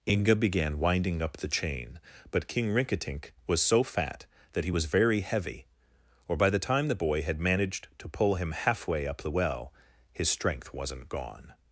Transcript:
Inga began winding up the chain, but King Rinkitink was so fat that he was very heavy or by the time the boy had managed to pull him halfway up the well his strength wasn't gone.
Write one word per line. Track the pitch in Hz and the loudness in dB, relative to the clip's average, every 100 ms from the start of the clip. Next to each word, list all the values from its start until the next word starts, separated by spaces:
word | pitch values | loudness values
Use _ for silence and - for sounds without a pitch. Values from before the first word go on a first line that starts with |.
| - | 2
Inga | 101 101 | 2 4
began | 110 110 90 78 76 | 4 4 2 0 2
winding | 85 92 92 82 | 2 2 0 -2
up | 80 - | -4 -4
the | 76 | -4
chain, | - 80 65 60 65 - - - | -2 -2 -6 -10 -16 -18 -20 -2
but | - - | -2 0
King | 120 113 | -2 2
Rinkitink | 110 131 90 - 69 - - - | 0 0 -2 -4 -8 -10 -12 -2
was | 85 | 2
so | - 113 | 4 4
fat | 127 - 76 - - _ - | 4 -2 -4 -8 -18 _ -6
that | 92 | -4
he | 85 | 0
was | 85 78 | 0 2
very | 95 117 107 | 4 4 2
heavy | 98 110 85 57 - _ _ _ _ _ - | 0 -2 -4 -10 -16 _ _ _ _ _ -4
or | 80 | 4
by | 98 | 4
the | 98 | 4
time | - 135 147 | 2 0 0
the | 107 | 0
boy | 80 76 | 0 0
had | 78 78 | 0 -2
managed | 87 92 98 - - - | 0 2 0 -4 -12 -16
to | - | -14
pull | - 104 | 0 2
him | 90 85 | 2 -2
halfway | 80 123 113 - 80 71 | -2 -2 -2 -2 -2 -2
up | 71 | -4
the | 76 | -2
well | 82 85 64 60 _ _ _ _ | 0 0 -2 -10 _ _ _ _
his | - 80 | -4 -2
strength | - 98 65 - | 0 -2 -2 -8
wasn't | 69 69 65 60 | -8 -6 -8 -8
gone. | 71 60 52 69 - _ | -6 -6 -12 -18 -20 _